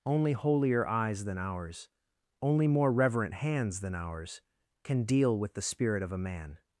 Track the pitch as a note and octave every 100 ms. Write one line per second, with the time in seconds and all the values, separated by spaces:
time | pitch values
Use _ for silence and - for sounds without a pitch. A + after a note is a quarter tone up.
0 | C3+ D3+ D3+ C3 D3 D3 C#3 A#2+ - A2+
1 | A2 G2+ G2+ F#2 F#2+ F2+ E2+ E2+ - _
2 | _ _ _ _ C#3 D3+ D#3 C#3+ C#3+ A#2+
3 | C3 A#2 G2+ F2 D3 D3+ A2 F#2 G2 F2
4 | E2+ E2 E2 - _ _ _ _ - C3
5 | A2 C3+ C3 G#2+ G#2 - - - A#2 G2+
6 | F#2 F#2 F#2 F2 D2+ D2 _ _